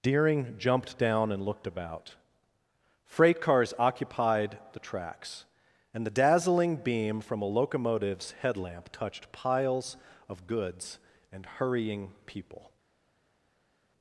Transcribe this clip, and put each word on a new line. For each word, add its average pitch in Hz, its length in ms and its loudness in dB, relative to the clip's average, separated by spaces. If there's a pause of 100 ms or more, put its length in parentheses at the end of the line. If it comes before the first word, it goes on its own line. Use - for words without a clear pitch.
Deering 139 560 2
jumped 123 400 0
down 110 340 2
and 98 120 -2
looked 104 240 -4
about. 85 480 -10 (880)
Freight 170 360 6
cars 127 360 4
occupied 113 800 0 (160)
the - 60 -14
tracks - 680 -12 (480)
and 113 120 -6
the 107 40 -2
dazzling 170 640 4
beam 110 440 -2
from 107 220 -6
a 101 40 -2
locomotive's 110 880 -2
headlamp 92 600 -6
touched - 400 -10
piles 131 640 -2 (320)
of 90 200 -14
goods 95 540 -6 (320)
and 95 140 -18
hurrying 110 680 -4 (120)
people. - 460 -16 (1300)